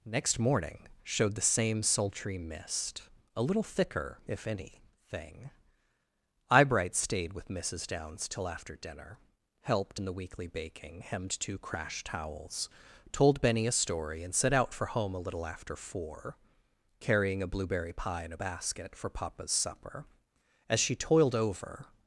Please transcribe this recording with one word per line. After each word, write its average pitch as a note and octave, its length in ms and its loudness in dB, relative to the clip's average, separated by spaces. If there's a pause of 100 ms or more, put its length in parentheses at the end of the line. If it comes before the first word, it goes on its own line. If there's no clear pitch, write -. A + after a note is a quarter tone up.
Next A2+ 340 0
morning A2 480 2 (160)
showed - 320 2
the A2 60 -2
same A2 420 4
sultry G2+ 560 0
mist, - 640 -6 (320)
a A2+ 80 2
little F#3+ 180 2
thicker - 640 -2
if - 220 -6
any G2+ 340 -6 (260)
thing. E2+ 440 -10 (1000)
Eyebright B2+ 460 8
stayed F2 380 0
with - 180 -8
Missus F2 340 -4
Downs D#2 420 -6
till F#2 220 -4
after E2 260 -8
dinner, D2+ 440 -14 (420)
helped G2+ 380 0
in G2 80 -2
the F#2 80 -4
weekly F2+ 340 -8
baking, D#2+ 540 -8
hemmed F#2+ 360 -4
two G2 200 -4
crash - 480 -6
towels, D#2 640 -6 (420)
told C#3+ 300 6
Benny A2+ 260 4
a B2 60 0
story, D#2+ 500 -2
and F2+ 100 -8
set C3 200 4
out B2+ 200 4
for G#2+ 140 -2
home G2+ 260 -2
a F#2 60 -4
little F2 260 -4
after D#2+ 300 -8
four, - 600 -8 (640)
carrying G2 420 4
a F2+ 40 -2
blueberry F2+ 440 -2
pie F2 320 -4
in D#2+ 80 -10
a D#2+ 60 -10
basket F2+ 580 -6
for - 160 -6
papa's - 420 -6
supper. - 540 -4 (640)
As A2+ 100 4
she - 140 2
toiled D3+ 400 6
over - 540 -2 (180)